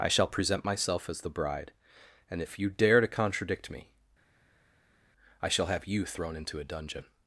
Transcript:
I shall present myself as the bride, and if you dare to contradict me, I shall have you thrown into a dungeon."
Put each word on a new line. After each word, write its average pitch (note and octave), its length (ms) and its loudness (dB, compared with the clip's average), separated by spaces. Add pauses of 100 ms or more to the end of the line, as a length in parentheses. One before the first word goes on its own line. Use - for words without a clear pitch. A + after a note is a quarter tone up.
I G2 60 0
shall F#2+ 180 4
present F#2+ 400 -2
myself F#2+ 460 -2
as E2 100 -8
the - 80 -6
bride, D2 440 -4 (540)
and E2+ 140 -6
if - 160 -8
you G2+ 140 0
dare A2 300 8
to A2+ 60 2
contradict G2 640 -2
me, - 220 -14 (1500)
I - 80 -2
shall - 180 2
have F2+ 200 -2
you G2 180 0
thrown E2 300 -6
into D#2 240 -8
a D2 60 -6
dungeon." D2+ 440 -8 (200)